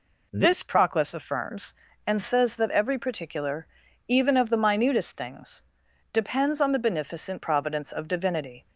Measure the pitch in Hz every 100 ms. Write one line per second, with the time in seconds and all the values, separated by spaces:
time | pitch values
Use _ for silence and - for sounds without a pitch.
0 | _ _ _ 202 302 359 - 190 180 165
1 | 143 160 - 131 - 208 - - _ _
2 | - 214 - 247 247 226 220 165 214 262
3 | 254 226 165 151 143 147 - _ _ _
4 | - 247 262 262 226 220 214 208 254 247
5 | - - 127 135 - - _ _ _ _
6 | _ 226 214 254 277 302 277 269 226 165
7 | 147 160 - 185 - 147 147 151 147 151
8 | 156 175 185 170 135 123 _